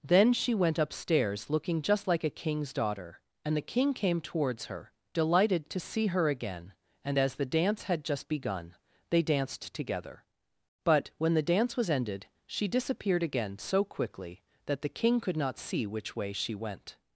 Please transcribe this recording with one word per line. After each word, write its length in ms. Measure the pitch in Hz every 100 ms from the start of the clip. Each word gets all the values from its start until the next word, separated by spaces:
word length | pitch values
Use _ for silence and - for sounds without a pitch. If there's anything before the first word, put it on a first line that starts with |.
Then 300 | 135 180 226
she 220 | 240 -
went 240 | 220 170 156
upstairs 680 | 151 - - 156 107 101 -
looking 360 | 156 - 165
just 240 | 151 208 -
like 160 | 170
a 80 | 156
King's 420 | - 160 151 143
daughter, 480 | - 110 101 87 - _ _
and 100 | 151
the 140 | 151 151
King 240 | 240 285
came 260 | 262 190 170
towards 460 | - 160 139 117
her, 260 | - 87 - _ _
delighted 560 | 170 160 175 214 175 151
to 100 | -
see 280 | - 220 220
her 200 | 180 160
again, 460 | 131 110 87 87 - _ _
and 140 | 143 139
as 160 | 135
the 100 | -
dance 380 | 135 160 180 214
had 220 | - 165
just 220 | - 143 -
begun, 480 | 151 123 92 85 - _ _ _
they 100 | 170
danced 520 | 156 143 135 - -
together. 500 | - 120 92 87 67 _ _ _ _ _ _
But 280 | - 151 - _
when 160 | 160
the 80 | 160
dance 340 | 151 180 240 -
was 120 | 185
ended, 360 | 139 110 98 - _ -
she 200 | - 202
disappeared 560 | 240 - - 202 175
again 360 | 160 131 104 98
so 240 | - 196
quickly 580 | 202 - 117 - 87 90 _ _
that 160 | - 143
the 80 | 147
King 320 | - 226 240
could 160 | 196 156
not 220 | 135 -
see 260 | - 165
which 300 | 104 107 -
way 180 | - 101
she 220 | 101 -
went. 400 | 104 110 98 - - _